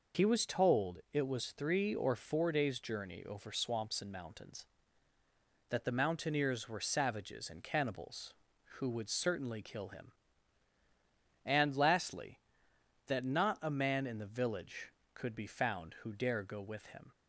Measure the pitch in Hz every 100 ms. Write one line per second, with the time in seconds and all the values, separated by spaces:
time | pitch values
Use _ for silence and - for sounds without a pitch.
0 | _ - 202 233 - - 185 123 95 90
1 | _ 143 135 127 - - 147 185 202 -
2 | 135 120 - 151 170 151 147 123 - 107
3 | 95 92 - 104 110 - - 113 110 -
4 | 101 95 82 - 92 98 - _ _ _
5 | _ _ _ _ _ _ _ 120 - 120
6 | 147 165 160 151 139 120 - 107 - -
7 | 135 107 98 - - 82 - 151 127 -
8 | - - - - _ _ _ - 131 117
9 | 110 - 175 170 131 110 - 110 95 -
10 | 110 _ _ _ _ _ _ _ _ _
11 | _ _ _ _ - 143 147 135 147 175
12 | - 87 52 - _ _ _ _ _ _
13 | - 131 131 147 208 - 156 139 135 135
14 | 131 110 101 117 123 101 82 - - _
15 | _ - 123 113 104 - 123 95 82 -
16 | 113 104 123 113 95 104 101 107 - -
17 | - _